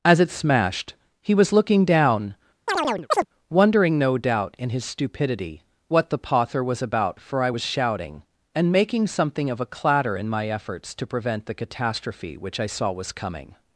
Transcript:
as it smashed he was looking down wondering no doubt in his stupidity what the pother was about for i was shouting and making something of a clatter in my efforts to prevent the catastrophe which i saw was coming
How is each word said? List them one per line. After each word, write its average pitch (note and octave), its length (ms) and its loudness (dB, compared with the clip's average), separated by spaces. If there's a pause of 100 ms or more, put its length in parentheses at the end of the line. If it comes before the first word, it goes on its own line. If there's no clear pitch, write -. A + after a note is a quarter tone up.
as E3+ 160 6
it F3 100 4
smashed A#2+ 640 0 (260)
he - 120 0
was G3 200 4
looking G#3 320 4
down B2 500 2 (1120)
wondering F#3 500 4
no C3 180 2
doubt A2+ 400 0
in B2 140 -4
his B2 140 -4
stupidity A#2 800 -6 (240)
what D#3+ 220 2
the D3 80 -2
pother C3 460 0
was B2 180 -4
about A2 380 -2
for C3 240 -4
i B2+ 80 0
was A#2 140 -4
shouting F2+ 600 -4 (320)
and E3+ 160 2
making G#3 380 2
something C#3+ 420 -2
of A#2 80 -4
a B2 80 -4
clatter C#3 500 0
in G#2 120 -4
my G#2+ 200 -2
efforts G2+ 460 -8
to A#2+ 120 -6
prevent A2+ 400 -4
the G#2+ 80 -6
catastrophe A2 840 -6
which F#2 240 -8
i G#2+ 60 -2
saw G#2 260 -4
was F#2 200 -8
coming E2 440 -10 (180)